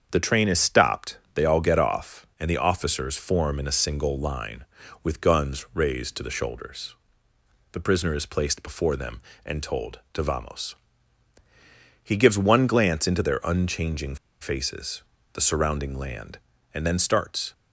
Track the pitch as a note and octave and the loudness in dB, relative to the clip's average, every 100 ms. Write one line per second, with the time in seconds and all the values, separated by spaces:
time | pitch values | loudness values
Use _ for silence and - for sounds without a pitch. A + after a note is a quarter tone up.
0 | _ F2+ - A2+ G#2+ F2 - A#2+ B1 G1+ | _ -2 2 2 4 2 4 6 4 2
1 | - - _ - D#2 D#2+ E2 E2 B1+ - | -8 -16 _ 0 2 4 4 2 2 -2
2 | - - - _ D#2+ D#2+ E2 F#2 - - | -8 -18 -20 _ -2 0 0 0 -2 -2
3 | C2 C#2 - F#2 D2+ C#2+ C#2 - - D2 | -4 -8 0 0 0 -2 -2 0 0 0
4 | C#2+ C#2 D2 C2 G#1+ A#1 - _ - - | -2 -2 -4 -4 -8 -12 -18 _ -20 -6
5 | E2 D2+ F2+ D#2+ C#2 C2+ - E2 D2+ B1+ | -6 2 4 4 2 -6 -8 -2 0 -2
6 | A#1+ - B1+ - A#1+ A#1+ B1+ - - - | -8 -8 -8 -6 -6 -6 -14 -14 -14 -16
7 | _ _ _ _ _ _ _ - F2 F#2 | _ _ _ _ _ _ _ -6 2 2
8 | E2+ D2 - - D2 - - - E2 C#2 | 2 -2 -2 -2 -2 -2 -6 -2 -2 0
9 | B1 A1+ - - - D2+ - C2 A1+ - | -6 -10 -18 -20 -8 -8 -4 -6 -6 -12
10 | _ - D2 B1+ G#1 - - - _ _ | _ -4 -2 -2 -8 -10 -10 -12 _ _
11 | _ _ _ _ _ _ - - - _ | _ _ _ _ _ _ -20 -20 -20 _
12 | - G#2 A#2+ G2+ G2 A2+ B2+ A#2 G2 D#2 | -4 6 6 6 4 6 6 4 2 2
13 | - F2+ D2 C2+ E2 F2 F2+ - D#2+ D2+ | 0 0 0 0 0 0 0 -2 -4 -4
14 | C#2+ C2+ _ _ - C2+ - - - - | -6 -10 _ _ -6 -4 -4 -8 -12 -12
15 | _ _ _ - - D2+ D2+ D2 C#2+ C2+ | _ _ _ 0 2 4 2 0 -4 -6
16 | C2+ A1+ G#1+ - _ _ _ D#2 D#2+ F2+ | -8 -10 -14 -20 _ _ _ -4 0 2
17 | - G#2+ - - - _ _ | 2 2 0 -8 -8 _ _